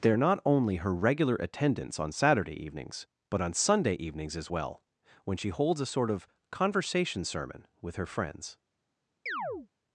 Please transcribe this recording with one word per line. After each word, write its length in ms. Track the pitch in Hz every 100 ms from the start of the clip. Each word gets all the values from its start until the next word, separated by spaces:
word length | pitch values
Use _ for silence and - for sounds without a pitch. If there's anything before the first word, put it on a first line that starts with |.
They 100 | 113
are 80 | 110
not 240 | 151 202
only 320 | 143 143 113 90
her 180 | 95
regular 400 | 87 110 147 143 120
attendants 640 | 85 - 147 123 65 -
on 140 | 78
Saturday 500 | - 139 127 78 78
evenings, 440 | 78 73 64 - - _ _
but 100 | 101
on 120 | 87
Sunday 420 | - - 208 131
evenings 420 | 90 80 76 78 80
as 140 | 78
well, 340 | 87 71 - _ _ _ -
when 140 | - 95
she 120 | 104
holds 300 | 90 147 160
a 80 | 131
sort 240 | 135 117
of 160 | 101 - _ _
conversation 720 | - 196 196 - 180 175 -
sermon 420 | 82 82 67 - - _
with 140 | 87
her 120 | 82 85
friends. 500 | - 85 - - - _ _ _ _ _ _ - - 740 392 220 _ _